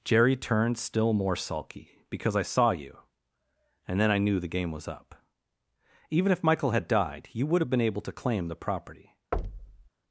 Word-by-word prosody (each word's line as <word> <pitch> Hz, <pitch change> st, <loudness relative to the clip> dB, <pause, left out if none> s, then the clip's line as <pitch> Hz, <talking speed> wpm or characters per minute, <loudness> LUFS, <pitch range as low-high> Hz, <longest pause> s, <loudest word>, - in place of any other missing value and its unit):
Jerry 115 Hz, +3 st, +5 dB
turned 115 Hz, -1 st, +1 dB
still 115 Hz, -1 st, +1 dB
more 95 Hz, -3 st, +1 dB
sulky. 80 Hz, -3 st, -8 dB
"Because -, -, -2 dB
I -, -, +3 dB
saw -, -, +3 dB
you, 70 Hz, -1 st, -8 dB, 0.9 s
and 90 Hz, +2 st, -1 dB
then 110 Hz, 0 st, +5 dB
I 105 Hz, -, +4 dB
knew 100 Hz, -1 st, +2 dB
the 90 Hz, -, -6 dB
game 90 Hz, -1 st, -2 dB
was 75 Hz, 0 st, -11 dB
up. -, -, -11 dB, 0.9 s
Even 180 Hz, +5 st, +3 dB
if 185 Hz, -, +1 dB
Michael 160 Hz, -5 st, +3 dB
had 115 Hz, -, 0 dB
died, 85 Hz, -, 0 dB
you 125 Hz, +5 st, -2 dB
would 175 Hz, +2 st, +3 dB
have 165 Hz, -, -1 dB
been 130 Hz, -, +3 dB
able 110 Hz, -3 st, 0 dB
to -, -, -8 dB
claim 110 Hz, -9 st, -2 dB
the 85 Hz, -, -6 dB
property." -, -, -8 dB
110 Hz, 185 wpm, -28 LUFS, 90-125 Hz, 0.9 s, Jerry